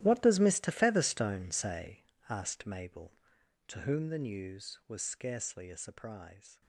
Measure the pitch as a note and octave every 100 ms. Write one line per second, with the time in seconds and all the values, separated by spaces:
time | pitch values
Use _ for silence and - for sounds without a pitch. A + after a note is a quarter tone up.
0 | G3+ B3 A#3+ F#3+ G3+ F#3 - - A#3 G#3+
1 | - - G#2+ G2 F2+ - G#2 E2+ E2+ G2
2 | _ _ - G#2+ F#2 - G2+ F#2 F2+ F2
3 | E2 _ _ _ _ _ - - - D3
4 | D#3+ D#3+ B2+ G2+ F#2+ G2 - - _ G#2+
5 | - - B2+ A#2+ - - F2+ F2 - -
6 | A2+ G#2 E2+ F2+ - -